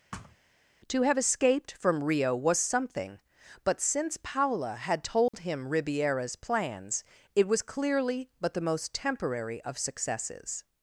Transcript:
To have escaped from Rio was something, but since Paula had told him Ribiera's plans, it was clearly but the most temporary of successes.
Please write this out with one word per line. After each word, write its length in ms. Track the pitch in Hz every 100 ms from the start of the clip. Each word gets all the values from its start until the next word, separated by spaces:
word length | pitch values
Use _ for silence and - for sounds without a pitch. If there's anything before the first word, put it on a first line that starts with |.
| _ - - _ _ _ _ _ -
To 140 | 262
have 140 | 254 262
escaped 580 | 247 - 254 254 - -
from 280 | 190 156
Rio 320 | 143 156 131 127
was 240 | 147 175
something, 600 | - 254 262 - 95 101 _ _ - -
but 160 | - -
since 380 | - 285 320 -
Paula 580 | - 269 277 214 120 113
had 280 | 147 160
told 360 | - 226 240 -
him 280 | 175 143 131
Ribiera's 680 | 160 151 143 147 131 123 -
plans, 680 | - 233 156 101 95 - - - _ -
it 120 | 196
was 140 | 220
clearly 720 | - - 285 277 254 254 254 _
but 140 | 175
the 80 | 180
most 320 | 165 160 -
temporary 680 | - 277 262 151 120 113 117
of 160 | 127 139
successes. 840 | - - - 113 - - - - _ _